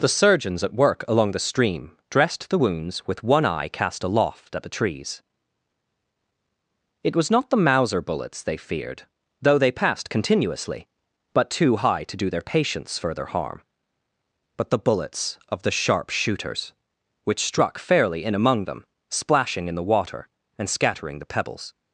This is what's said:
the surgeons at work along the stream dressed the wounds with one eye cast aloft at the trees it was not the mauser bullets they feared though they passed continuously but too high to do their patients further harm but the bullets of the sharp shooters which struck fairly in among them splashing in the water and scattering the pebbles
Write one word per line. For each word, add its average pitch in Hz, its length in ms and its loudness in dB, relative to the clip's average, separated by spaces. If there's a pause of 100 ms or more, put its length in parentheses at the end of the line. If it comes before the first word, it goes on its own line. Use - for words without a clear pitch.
the 139 60 2
surgeons 131 560 2
at - 100 -4
work 113 340 2
along 110 220 4
the 92 180 -4
stream 87 440 -2 (180)
dressed - 400 0
the 190 80 0
wounds 90 500 -2
with - 160 -6
one 139 220 4
eye 80 240 -2
cast - 340 -4
aloft 92 540 -2
at 82 80 -6
the - 120 -14
trees 76 460 -4 (1800)
it 160 140 2
was 160 120 2
not 226 200 2
the 262 80 4
mauser 131 420 4
bullets 73 420 -6
they 80 140 -2
feared 67 480 -8 (380)
though 143 160 6
they 131 140 4
passed - 380 -4
continuously 107 760 -2 (460)
but 127 160 2
too 131 260 4
high 101 300 0
to - 100 -12
do 98 140 -2
their 85 120 -2
patients - 560 -4
further 76 280 -4
harm 73 360 -6 (960)
but - 140 -4
the 120 80 2
bullets 104 600 0 (120)
of 98 140 -6
the 104 80 0
sharp - 380 0
shooters - 640 -4 (540)
which - 180 0
struck - 340 0
fairly 101 460 2
in 107 100 0
among 110 300 4
them 64 220 -8 (240)
splashing 127 580 0
in 85 80 -4
the 87 160 -2
water - 380 0 (280)
and 104 120 -6
scattering 82 500 -2
the 71 120 -14
pebbles - 420 -6 (200)